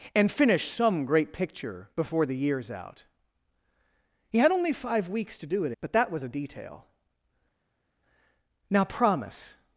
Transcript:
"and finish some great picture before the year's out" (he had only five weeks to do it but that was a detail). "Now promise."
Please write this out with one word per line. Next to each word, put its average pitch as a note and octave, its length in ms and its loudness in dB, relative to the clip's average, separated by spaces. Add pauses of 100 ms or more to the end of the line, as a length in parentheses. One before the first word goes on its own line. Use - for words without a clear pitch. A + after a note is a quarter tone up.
(140)
"and G#3 160 4
finish A3+ 360 4
some G3 380 0
great D3+ 280 2
picture G#2 600 -8
before D#3+ 300 0
the C3 100 -4
year's C3 360 -2
out" F#2 340 -12 (1200)
(he A3+ 100 2
had D4 120 8
only F4 220 2
five A3+ 340 -2
weeks G#3+ 300 -6
to D#3 100 -12
do F3+ 160 0
it C#3 180 -2
but D#3+ 120 -6
that A3+ 180 2
was D#3 120 -4
a B2+ 60 -8
detail). A#2+ 560 -10 (1800)
"Now G3 160 2
promise." F#3+ 720 -2 (220)